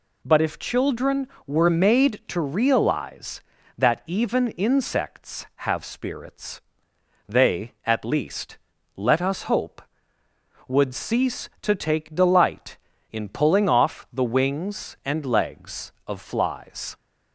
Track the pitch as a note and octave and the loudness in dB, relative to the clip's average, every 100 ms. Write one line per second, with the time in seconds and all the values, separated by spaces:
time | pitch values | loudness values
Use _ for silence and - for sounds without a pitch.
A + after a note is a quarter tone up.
0 | _ _ B2+ D3+ D#3 - - B3 C#4 A#3 | _ _ 2 4 4 -2 -4 0 0 0
1 | C4+ C#4 C4 - - D3 E3+ E3 G3 B3 | 0 -2 -4 -12 -4 2 2 4 4 4
2 | C#4 G#3+ - F3+ C#3+ D#3+ C4 B3+ A#2+ D2+ | 2 -2 -6 -4 -2 0 2 4 2 0
3 | C2+ C#2 - - _ _ _ - B2 A#2 | -6 -14 -16 -16 _ _ _ 2 2 2
4 | - F#3 A#3 B3+ B3 - G#3 C4+ - - | -4 -2 0 0 0 0 0 2 0 -4
5 | D2+ - - - - - - F2 - - | -4 -12 -16 -16 -16 -8 -4 -2 -4 -8
6 | G2+ D#2 D2 _ - - _ _ _ _ | -6 -6 -12 _ -16 -16 _ _ _ _
7 | _ _ - A2+ B2+ F2 A2+ _ - A#2 | _ _ 0 2 4 2 -6 _ -2 0
8 | A2+ D3 D2+ - - - _ _ _ - | 0 -4 -4 -10 -14 -18 _ _ _ -6
9 | G#2+ D#3+ F3+ G3 - G#3+ E2 - - _ | -2 0 0 -4 -2 -2 -2 -14 -20 _
10 | _ _ _ _ _ _ - C3 C3+ B2 | _ _ _ _ _ _ -2 0 0 -4
11 | - A#3+ B3+ - - _ - G3 - D#3 | -4 0 0 -4 -14 _ -2 -2 0 -2
12 | - D#3 F3+ F#3 B2+ D#2+ - - _ _ | -2 0 4 6 4 0 -18 -20 _ _
13 | _ A2 G#2 - D3+ F#3+ G3+ A#2+ D3 - | _ -8 -6 2 4 4 4 4 2 -2
14 | - A#2+ B2 B2+ C3+ C#3+ F#3+ G3+ - - | -10 -4 0 2 0 -2 -6 -8 -14 -10
15 | C3+ D#3 C#3 A2+ D#2 D2+ F2 - - _ | -6 -4 2 0 0 -8 -14 -14 -14 _
16 | - G2 - A#2+ F2 C2+ - - - - | -10 -10 -4 -2 0 -2 -14 -14 -14 -16
17 | _ _ _ | _ _ _